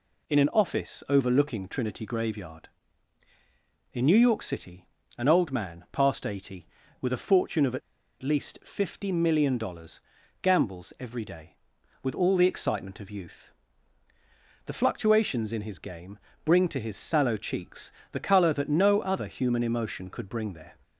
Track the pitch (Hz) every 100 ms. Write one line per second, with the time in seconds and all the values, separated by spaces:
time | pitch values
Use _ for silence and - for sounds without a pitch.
0 | _ _ _ 147 143 214 190 110 - -
1 | - 143 123 127 143 107 92 - 110 -
2 | 107 113 113 107 82 78 - _ _ _
3 | _ _ _ _ _ _ _ _ _ 123
4 | 131 214 247 220 - 110 - 90 _ _
5 | _ - 123 175 175 127 92 85 - -
6 | 139 - 117 101 - 95 - _ _ _
7 | 127 123 - 185 - - 139 123 _ _
8 | _ _ 135 147 - - - - 185 -
9 | 202 170 170 156 143 123 104 85 82 -
10 | _ _ _ _ 185 180 113 92 87 -
11 | 123 120 104 82 78 _ _ _ _ _
12 | 131 135 185 185 180 - - 107 95 -
13 | 98 101 87 - - _ _ _ _ _
14 | _ _ _ _ _ _ - 160 254 -
15 | 214 214 220 120 107 110 104 95 98 85
16 | 90 104 _ _ - 180 185 131 110 101
17 | - 156 135 110 - 113 85 - - -
18 | - 139 - 190 170 147 143 151 202 202
19 | 190 190 101 - 123 120 117 117 110 -
20 | 90 - 98 117 107 82 78 - _